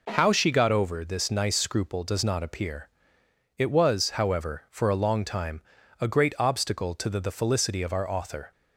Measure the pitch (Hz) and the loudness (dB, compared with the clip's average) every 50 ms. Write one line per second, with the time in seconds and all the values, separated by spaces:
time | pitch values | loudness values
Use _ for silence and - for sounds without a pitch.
0 | _ - - - 160 208 208 - - 170 127 131 120 113 107 104 98 87 85 82 | _ -2 2 4 4 6 4 4 2 4 4 4 4 6 4 4 2 0 -2 -8
1 | 82 82 95 90 - - 107 101 101 104 101 - - - - 113 92 - - 90 | -6 -6 -4 -4 -2 0 0 0 2 2 0 0 -2 0 0 -2 -2 0 -4 -6
2 | 87 - 107 98 - 107 95 87 82 82 - - 104 82 73 71 - _ _ _ | -4 -2 -2 0 0 0 0 -2 -4 -6 -6 -6 -6 -6 -6 -10 -14 _ _ _
3 | _ _ _ _ _ _ _ _ _ _ _ - 131 117 143 160 170 147 110 95 | _ _ _ _ _ _ _ _ _ _ _ -2 -2 2 4 4 4 4 4 2
4 | - - - - 110 98 92 85 80 80 73 - _ _ _ - 117 104 98 95 | 0 -2 0 0 2 2 2 0 -2 -6 -8 -8 _ _ _ 0 2 2 2 2
5 | 101 107 110 110 98 - - 95 85 80 78 78 _ _ _ _ _ _ _ _ | 2 2 2 0 -2 -4 -4 -4 -4 -4 -8 -10 _ _ _ _ _ _ _ _
6 | 123 117 - 147 147 151 - - 120 131 135 - - - 101 - 98 87 85 - | -4 0 2 2 2 2 2 0 0 0 0 -2 -4 -4 -4 -4 -2 -4 -4 -4
7 | - 110 98 101 92 98 - - 117 117 131 127 - - 98 92 90 85 92 92 | -4 -4 -4 -2 -4 -4 -4 -2 0 0 0 0 0 -2 -2 -4 -4 -2 -2 -4
8 | 98 90 98 92 90 - - 73 - - _ _ _ _ _ | -4 -2 -4 -6 -6 -6 -10 -12 -12 -14 _ _ _ _ _